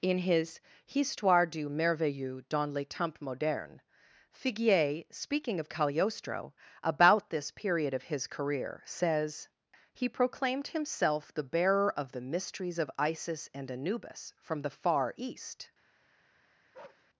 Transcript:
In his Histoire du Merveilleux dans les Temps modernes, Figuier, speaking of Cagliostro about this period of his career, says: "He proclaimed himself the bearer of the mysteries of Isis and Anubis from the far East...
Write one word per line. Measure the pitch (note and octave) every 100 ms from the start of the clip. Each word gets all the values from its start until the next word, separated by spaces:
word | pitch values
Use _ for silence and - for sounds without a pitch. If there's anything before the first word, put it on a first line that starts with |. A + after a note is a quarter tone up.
In | F#3 F#3
his | F3+ E3 E3 - _ - _
Histoire | C4+ C#4 - G3+ F3
du | F3 D#3+ D3
Merveilleux | D3 E3 D#3 D#3 C#3 C3 C3 A#2+
dans | D3+ D3
les | C#3+
Temps | C#3 - E3+ -
modernes, | C#3 B2+ D3+ B2+ D2+ C3 _ _ _ - _
Figuier, | - C4 G#3 A3+ F#3 D3 D3+ -
speaking | - - D4 C#4 F#3
of | D3+
Cagliostro | E3 D3 C#3+ G#3 - - G#2 C#3 _ - -
about | - C#3+ F3 G#3 -
this | D#3 -
period | - G3+ E3+ D3
of | - -
his | D3
career, | - - C#3+ C#3+ F#2+ F2
says: | - - F3 D#3 D3+ - - _ _ - _
"He | - B3
proclaimed | - B3+ - B3+ C4 C#4
himself | D#4 D4+ - D#3+ D3+ -
the | -
bearer | C3+ E3 F#3 G3 G3+
of | - C3+
the | B2+
mysteries | B2+ E3+ - - F3+ E3+
of | D#3 -
Isis | D3+ D#3+ - D#3 -
and | C#3 C3+
Anubis | B2+ D3 A3+ - - - _
from | - D3+
the | C#3+
far | - F3+ D3+ B2 -
East... | B3+ - - - - _ _ _ _ _ _ _ _ _ _ - - _ _